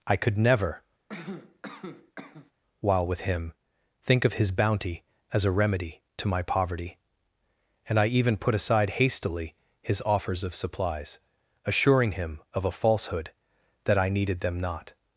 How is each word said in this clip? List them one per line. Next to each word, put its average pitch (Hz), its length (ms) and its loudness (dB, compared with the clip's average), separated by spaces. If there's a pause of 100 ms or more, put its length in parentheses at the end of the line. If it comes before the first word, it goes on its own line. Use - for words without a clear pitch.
I 104 80 4
could 101 220 0
never, 110 440 2 (2000)
while 95 260 2
with 90 160 -4
him, 82 300 -4 (500)
think 127 220 2
of 113 100 2
his 101 180 2
bounty 98 520 -2 (300)
as 104 100 2
a 98 80 4
remedy 92 500 0 (140)
to - 120 -4
my 90 140 0
poverty; 87 560 -4 (920)
and 110 100 4
I 104 60 6
even 120 320 2
put 113 180 2
aside 107 360 2
hastily 85 600 -2 (280)
his 101 240 -2
offers 98 400 -2
of 87 100 -6
supplies, 85 640 -6 (460)
assuring 123 460 4
him 82 280 -6 (140)
of 92 100 -4
a 90 80 0
falsehood, 104 600 0 (520)
that 101 140 4
I 95 100 2
needed 98 320 0
them 90 220 -4
not. 85 320 -8 (240)